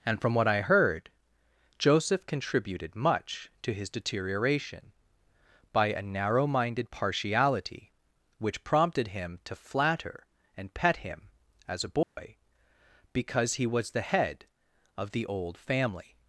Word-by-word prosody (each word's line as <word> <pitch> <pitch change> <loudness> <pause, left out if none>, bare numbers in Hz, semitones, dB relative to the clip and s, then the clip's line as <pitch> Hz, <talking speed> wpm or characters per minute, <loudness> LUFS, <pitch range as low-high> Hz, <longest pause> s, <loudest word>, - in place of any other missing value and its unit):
And 110 -2 +1
from 120 +1 +1
what 115 -1 +4
I 105 -1 +4
heard, - - +4 0.7
Joseph 160 +6 +4
contributed 105 - -3
much - - 0
to 120 - -2
his 100 -2 -7
deterioration, 105 +10 -2 0.8
by 110 -1 +5
a 105 - -2
narrow 100 +7 +1
minded 120 -4 0
partiality 115 +7 0 0.4
which 105 -2 -4
prompted 155 -6 +3
him 90 -3 -8
to - - -10
flatter 155 +4 -1 0.3
and 95 0 -12
pet 175 -1 +3
him, 100 - -12 0.4
as - - -3
a - - -8
boy, - - -3 0.8
because 120 -1 +1
he 130 -2 0
was 120 -3 -1
the - - -1
head - - 0 0.5
of 100 +1 -6
the 115 -1 -2
old 90 -4 -6
family. 125 - -2
115 Hz, 135 wpm, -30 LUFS, 100-135 Hz, 0.8 s, by